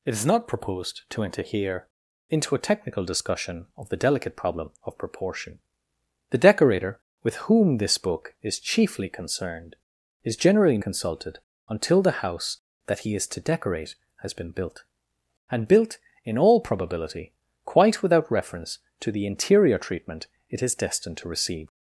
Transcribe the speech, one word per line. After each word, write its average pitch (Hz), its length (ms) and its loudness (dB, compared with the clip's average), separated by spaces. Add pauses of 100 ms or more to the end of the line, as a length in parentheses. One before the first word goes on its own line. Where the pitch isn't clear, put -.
It 131 100 -2
is 107 120 -4
not 233 220 2
proposed - 640 -6
to 113 120 -4
enter 98 200 -6
here 95 420 -4 (440)
into 151 260 0
a 131 60 -4
technical - 440 -2
discussion 90 640 -6 (100)
of - 120 -16
the 95 80 -4
delicate 127 380 0
problem 82 360 -6 (120)
of - 140 -12
proportion. - 640 -10 (720)
The 135 80 0
decorator, 107 600 4 (240)
with 113 120 -2
whom 202 420 4
this 104 220 0
book - 420 -4
is - 180 -6
chiefly - 500 0
concerned, 85 680 -10 (480)
is 113 140 -4
generally 180 420 4
consulted 90 580 -6 (300)
until 160 340 2
the 165 160 0
house - 400 -6 (300)
that 101 120 -4
he 107 160 -4
is 95 140 -2
to - 140 -10
decorate 90 540 -4 (260)
has 95 100 -8
been 85 200 -10
built 87 320 -8 (680)
and 117 180 -4
built, 220 300 4 (280)
in 113 120 -4
all 214 220 6
probability, 87 720 -6 (320)
quite 208 380 6
without 165 280 4
reference 90 500 -4 (200)
to - 100 -4
the 104 160 -2
interior 127 520 4
treatment - 480 -8 (240)
it - 120 -4
is 123 120 -2
destined - 440 -4
to - 100 -12
receive. 80 400 -6 (240)